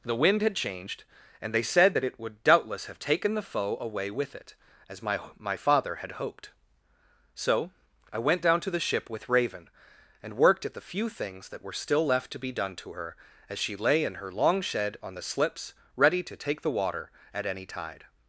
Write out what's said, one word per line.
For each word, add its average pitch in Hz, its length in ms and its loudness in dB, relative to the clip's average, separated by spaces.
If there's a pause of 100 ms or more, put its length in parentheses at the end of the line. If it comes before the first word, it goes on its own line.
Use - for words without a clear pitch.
The 117 120 0
wind 185 260 4
had 214 140 0
changed, 92 480 -6 (360)
and 110 140 -6
they 113 80 4
said 175 340 4
that 131 120 0
it - 140 -4
would 110 240 -10
doubtless 120 420 6
have - 140 -12
taken 196 360 0
the 208 80 -2
foe 104 380 -2
away 104 300 -4
with 131 240 -4
it, - 200 -16 (340)
as 98 140 -12
my 104 160 0 (180)
my 101 200 -4
father 131 400 2
had - 160 -10
hoped. - 380 -8 (840)
So 131 360 0 (420)
I 107 60 -2
went 151 240 2
down 170 180 4
to 190 100 -6
the 165 100 -2
ship - 300 -2
with 110 180 -8
Raven, 123 400 2 (540)
and 107 140 -8
worked 165 280 6
at - 100 -6
the - 160 -12
few 214 180 -4
things 95 400 -8
that - 140 -12
were 98 220 -8
still 151 220 2
left 127 260 0
to 131 120 -8
be 131 80 -4
done 98 240 -4
to 92 160 -12
her 85 240 -8 (320)
as 101 100 -6
she 104 180 -4
lay 139 280 2
in 98 100 -4
her 95 160 -8
long 151 300 2
shed 104 400 -4
on 95 140 -10
the 90 100 -10
slips, - 500 -2 (220)
ready 160 300 4
to 101 100 -10
take 151 280 -4
the 135 140 0
water 87 340 -2 (220)
at 101 140 -4
any 95 180 -4
tide. 80 400 -10 (240)